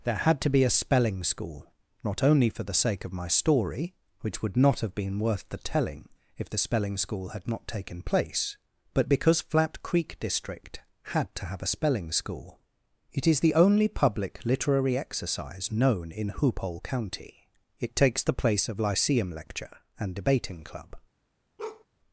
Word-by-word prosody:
There 120 -2 -1
had 160 +3 +2
to 150 - +2
be 135 -1 +5
a 125 - +3
spelling 115 -9 +3
school. 85 - -3 0.4
Not 105 +3 -3
only 140 -4 +6
for - - -7
the 100 - -8
sake 95 +3 +2
of 95 - -9
my 90 -1 -6
story, 140 - +2 0.3
which 110 - -5
would 110 0 -4
not 135 0 +5
have 110 -5 -4
been 100 -1 -3
worth 110 -2 -1
the - - -7
telling - - -3 0.3
if - - -7
the - - -7
spelling 100 -4 0
school 95 -1 -3
had 105 -3 -10
not 115 -1 -5
taken 95 -5 -8
place, - - -1 0.4
but - - +2
because 160 +3 +4
Flat 160 0 0
Creek 170 -3 -2
district - - -5 0.2
had - - -2
to - - -6
have 90 +1 -8
a 95 - -5
spelling 105 - 0
school. 80 - -3 0.5
It 135 - -2
is 155 -4 +5
the 160 -2 +4
only 200 +6 +6
public 115 - -1
literary 135 +1 +2
exercise 95 -6 -4
known 110 -8 +1
in 105 +1 -4
Hoopole 95 - -2
County. 120 -8 -7 0.3
It - - -6
takes 135 -4 +4
the - - +1
place 105 -5 +1
of 110 -1 -6
lyceum 105 0 +2
lecture 80 -1 -10 0.2
and 95 -4 -5
debating 100 - -1
club. 75 - -15
110 Hz, 170 wpm, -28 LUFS, 95-135 Hz, 0.5 s, only